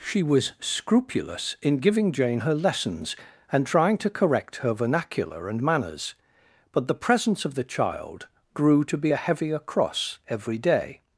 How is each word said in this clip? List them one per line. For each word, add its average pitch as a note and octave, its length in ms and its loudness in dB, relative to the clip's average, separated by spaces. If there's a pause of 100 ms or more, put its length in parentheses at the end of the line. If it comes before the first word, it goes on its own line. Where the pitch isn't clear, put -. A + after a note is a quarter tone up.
She F#3+ 200 0
was D3 360 2
scrupulous - 1000 -2
in C#3+ 160 2
giving G3+ 340 2
Jane A#2+ 280 0
her D3+ 160 0
lessons A#2 600 -2 (360)
and C#3 160 2
trying F3+ 320 4
to G#3 100 -2
correct C#3+ 480 0
her A#2 160 0
vernacular G#2+ 720 -2
and A2+ 140 -4
manners, A#2+ 540 -2 (560)
but C3 160 0
the C#3+ 80 0
presence - 500 0
of D3 80 -4
the C3 100 -4
child - 640 -4 (260)
grew D3 320 4
to D3+ 120 -4
be D3+ 160 0
a C#3+ 60 2
heavier D#3 420 -2
cross - 600 -2 (100)
every A2 300 -4
day. A#2+ 420 0 (160)